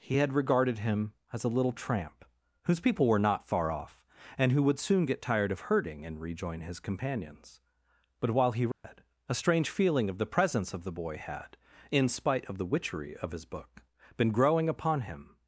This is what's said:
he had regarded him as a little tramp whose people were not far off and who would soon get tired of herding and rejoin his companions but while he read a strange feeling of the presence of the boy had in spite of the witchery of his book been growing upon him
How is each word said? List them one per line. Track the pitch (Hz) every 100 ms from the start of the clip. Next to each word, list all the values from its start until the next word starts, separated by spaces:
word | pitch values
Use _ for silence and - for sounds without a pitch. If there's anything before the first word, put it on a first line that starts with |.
he | -
had | 135 143
regarded | 139 135 127 127 110
him | 110 104 107 _ _
as | 113
a | 123
little | 120 127
tramp | 127 - 110 82 _ - _ _ _
whose | - 170
people | 254 233
were | 127 107
not | 104 98 -
far | 95 80
off | 76 73 - _ - - -
and | 127
who | 139
would | 143 139
soon | - 190
get | 147 123
tired | - 113 101
of | 92
herding | - 214 - 76
and | 80 78
rejoin | 82 85 87 82
his | 82 87
companions | - 95 135 127 85 - - - _ _ _ _ _ _
but | 117
while | 120 123
he | 110
read | 120 - - - _ _ -
a |
strange | 127 - 165 156
feeling | - 190 147 104
of | 92
the |
presence | 107 - 185 120 92
of | 90
the | 92
boy | 85 82 78
had | - 73 - - _ - -
in | 143 127
spite | - 147 135 -
of | 95
the |
witchery | 92 151 - 85 73 -
of | 85
his | 80
book | - 78 - - _ _ -
been | - 117
growing | 107 135 160 160
upon | - 160 151
him | 98 73 71 _